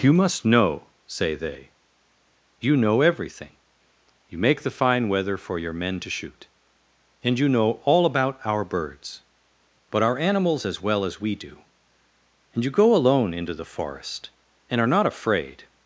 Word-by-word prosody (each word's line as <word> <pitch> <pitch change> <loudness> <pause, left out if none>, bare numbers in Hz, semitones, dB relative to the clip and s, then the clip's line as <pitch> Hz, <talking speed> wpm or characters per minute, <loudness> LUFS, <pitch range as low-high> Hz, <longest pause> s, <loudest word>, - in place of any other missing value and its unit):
"You 135 +2 +7
must 180 -6 +2
know," 115 -2 +3 0.2
say 80 - -3
they; 70 -2 -9 0.9
"you 145 +5 +3
know 110 -2 +3
everything: 170 +2 0 0.7
you - - -12
make - - +2
the - - -3
fine 125 -3 +1
weather 95 0 -1
for 85 - -7
your 85 0 -6
men 90 +2 -4
to - - -10
shoot, - - -8 0.7
and 125 0 +1
you 145 +2 +2
know 115 -3 +2
all 170 +5 +5
about 135 -4 0
our 105 -1 -1
birds - - -7 0.7
but 110 - +1
our 120 +3 +2
animals 170 - +1
as 95 -3 -5
well 105 -1 0
as 95 0 -5
we 105 0 -3
do; 100 - -14 0.9
and 115 - -2
you 135 - -1
go 215 +10 +6
alone 130 - +3
into 85 0 -6
the - - -10
forest - - -9 0.4
and 120 - 0
are 115 - +3
not - - +3
afraid." - - -3
115 Hz, 165 wpm, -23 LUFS, 100-140 Hz, 0.9 s, You